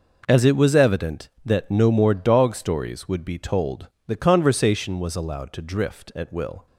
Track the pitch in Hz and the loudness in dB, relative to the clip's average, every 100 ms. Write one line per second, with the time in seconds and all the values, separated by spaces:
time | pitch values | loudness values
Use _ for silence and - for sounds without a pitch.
0 | _ _ - 123 127 139 143 151 131 95 | _ _ 2 4 4 4 4 4 4 2
1 | 80 73 - _ - 101 - 104 113 110 | -4 -10 -16 _ -4 -4 0 2 4 4
2 | 107 98 104 117 127 - - 80 60 62 | 2 2 2 2 2 -2 -6 -6 -6 -12
3 | - 92 82 85 - 98 73 65 - _ | -8 -8 -6 -10 -4 -4 -4 -8 -16 _
4 | - 110 175 180 147 127 113 104 - 90 | -10 -2 2 4 4 2 0 0 -4 -6
5 | 87 87 80 71 67 - 80 98 98 - | -6 -6 -8 -8 -10 -14 -10 -6 -6 -8
6 | - - 85 85 69 90 _ | -18 -12 -10 -8 -10 -12 _